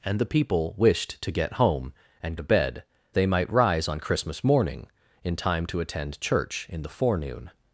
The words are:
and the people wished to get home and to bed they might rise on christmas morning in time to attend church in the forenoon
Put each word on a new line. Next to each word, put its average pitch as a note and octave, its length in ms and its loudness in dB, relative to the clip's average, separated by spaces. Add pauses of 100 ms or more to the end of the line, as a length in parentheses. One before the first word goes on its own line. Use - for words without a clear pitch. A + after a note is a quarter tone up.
and G2+ 160 0
the A#2 60 2
people E2+ 520 0
wished - 440 2
to - 100 -4
get D#2+ 220 -2
home C#2+ 400 2 (300)
and E2 140 -6
to D#2 80 -10
bed D2 400 2 (300)
they F#2+ 120 4
might F#2 260 2
rise G2+ 360 2
on D2+ 120 -4
christmas - 440 -4
morning A2+ 440 2 (360)
in F2+ 120 -2
time E2 320 0
to F2 120 -4
attend D2 420 -6
church - 480 -2
in E2 140 -6
the - 60 -8
forenoon D2 640 -2 (220)